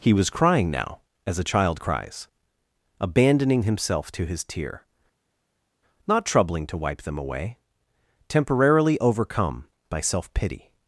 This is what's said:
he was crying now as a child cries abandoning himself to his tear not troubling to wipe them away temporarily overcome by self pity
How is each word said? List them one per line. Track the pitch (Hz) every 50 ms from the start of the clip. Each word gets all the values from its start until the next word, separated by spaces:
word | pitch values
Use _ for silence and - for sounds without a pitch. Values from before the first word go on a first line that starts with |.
he | - 120 107
was | 98 95 -
crying | - - 160 175 180 139 90 82
now | 73 64 - 50 - _ _ _ _ _ _
as | 101 87
a | 87 87
child | - - 104 95 87 82
cries | - - 98 76 57 50 - - - - _ _ _ _ _ _ _ _ _ _ _ _ _ _ _
abandoning | 101 92 78 127 123 135 143 139 139 135 131 127 101
himself | 107 110 101 - - 95 76 - - -
to | - 90
his | 80 87 82 -
tear | - - 90 76 65 - - _ _ _ _ _ _ _ _ _ _ _ _ _ _ _ _ _ _ _ _ _ _ _ _ _ -
not | 208 226 214
troubling | - - 123 98 82 85 80 78 -
to | - 82
wipe | 78 73 71 -
them | - 80 76 73
away | 71 67 64 67 80 107 120 _ _ _ _ _ _ _ _ _ _ _ _ _ _
temporarily | _ - 156 143 - 139 123 135 143 156 156 156 160 156 -
overcome | - 123 107 110 107 - - 113 98 78 62 60 - _ _ _ _ _
by | - 78
self | - - - 90 - - _
pity | - 117 87 78 - _ _ _ _ _